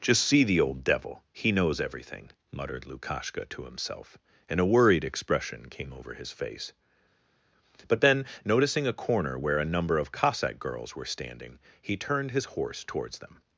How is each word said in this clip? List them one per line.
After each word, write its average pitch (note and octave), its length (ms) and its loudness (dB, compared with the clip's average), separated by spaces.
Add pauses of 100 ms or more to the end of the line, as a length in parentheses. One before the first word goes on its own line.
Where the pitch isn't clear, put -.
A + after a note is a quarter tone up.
'Just - 220 4
see D3 200 6
the G2 160 4
old C2+ 240 0
devil, C2+ 480 0
he - 200 0
knows E2+ 280 2
everything,' C2 520 -8 (200)
muttered C#2 340 -8
Lukashka - 640 -8
to - 180 -10
himself, - 520 -10 (320)
and E2+ 100 2
a F#2 60 6
worried G#2 380 8
expression C2 680 -4
came C2+ 240 -10
over A#1+ 220 -12
his - 160 -12
face; - 420 -8 (1160)
but A2+ 140 2
then, C3+ 240 4 (180)
noticing C#3 420 2
a A#2+ 60 0
corner D2+ 460 -2
where D2 200 0
a D#2 140 0
number E2+ 260 2
of D2 140 -2
Cossack - 480 0
girls A#1+ 380 -8
were C2 80 -8
standing, B1 540 -10 (220)
he G2+ 140 -4
turned C#3 360 -4
his A#2+ 280 -2
horse - 240 -6
towards - 360 -6
them. - 220 -18 (160)